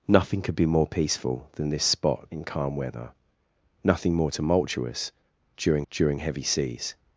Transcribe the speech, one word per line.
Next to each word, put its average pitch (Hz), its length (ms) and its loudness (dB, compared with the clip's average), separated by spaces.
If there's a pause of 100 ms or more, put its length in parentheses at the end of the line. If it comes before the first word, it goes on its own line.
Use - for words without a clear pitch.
Nothing 98 340 4
could 87 140 -4
be 82 100 4
more 80 220 4
peaceful 65 640 -4
than 76 160 -4
this 73 140 -2
spot - 480 0
in 78 120 -10
calm 71 320 -4
weather; 60 360 -8 (720)
nothing 90 300 2
more 80 180 2
tumultuous 73 800 0 (460)
during 76 340 2
during 73 280 0
heavy 69 240 -6
seas. 64 520 -4 (220)